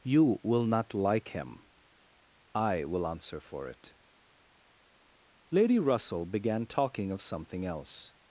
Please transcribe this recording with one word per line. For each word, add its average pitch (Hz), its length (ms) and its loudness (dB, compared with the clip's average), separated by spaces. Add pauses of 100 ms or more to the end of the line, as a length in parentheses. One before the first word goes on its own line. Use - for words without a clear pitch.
"You 135 400 4
will 117 220 2
not 113 280 0
like 104 360 0
him, 64 380 -10 (880)
I 101 300 0
will 87 200 -2
answer 82 340 -6
for 67 280 -10
it." - 260 -16 (1600)
Lady 226 280 6
Russell 117 460 0
began 110 400 -2
talking 113 460 -2
of 95 100 -6
something 90 440 -8
else. - 480 -10 (160)